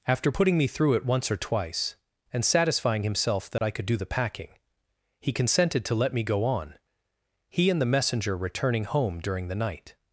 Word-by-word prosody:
After 130 +3 +2
putting 190 +3 +3
me 145 -4 +4
through 145 -1 +2
it 115 - 0
once 125 -1 0
or 110 - +1
twice, 85 -8 -2 0.4
and 120 -2 -1
satisfying 145 -10 +3
himself 100 -4 -1
that 115 -1 -2
I 110 - 0
could 95 - -7
do 115 - +1
the 95 -3 -6
packing, - - -4 0.7
he - - -2
consented 135 - +2
to 120 - 0
let 125 +3 0
me 115 - 0
go 105 0 0
on, 105 - -2 0.7
he 180 +3 +3
and 170 -6 +1
the 130 - +2
messenger 120 -6 +1
returning 110 +5 -1
home 105 -7 -1
during 95 0 -4
the 95 - -5
night. 105 -7 -6
115 Hz, 195 wpm, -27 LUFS, 100-130 Hz, 0.7 s, me